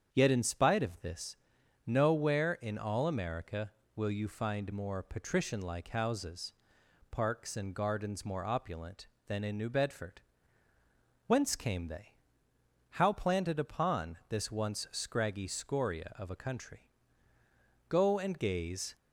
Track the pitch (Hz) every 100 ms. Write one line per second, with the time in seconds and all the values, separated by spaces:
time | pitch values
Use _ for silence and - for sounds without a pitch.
0 | _ - 135 127 113 - 135 185 113 87
1 | 87 90 - - _ _ _ _ - 123
2 | 147 160 147 147 160 170 113 107 107 107
3 | 160 139 85 82 - 104 107 _ _ -
4 | 107 104 104 - 110 104 101 101 101 95
5 | - 110 - 185 - 110 90 87 - 117
6 | 113 110 87 87 - _ _ _ _ _
7 | _ - 110 120 - - 98 92 104 107
8 | 104 101 104 92 95 127 - 82 82 92
9 | - _ - 101 104 104 113 135 139 -
10 | 87 - _ _ _ _ _ _ _ _
11 | _ _ - 247 285 - - 92 82 82
12 | - _ _ _ _ _ _ _ _ -
13 | 185 208 180 190 170 156 147 - 175 135
14 | 80 82 _ 110 - 107 107 104 - -
15 | - 120 107 98 95 - - 139 117 82
16 | 80 - 90 92 131 127 - - _ _
17 | _ _ _ _ _ _ _ _ _ 165
18 | 196 202 196 165 104 90 85 92 - -
19 | _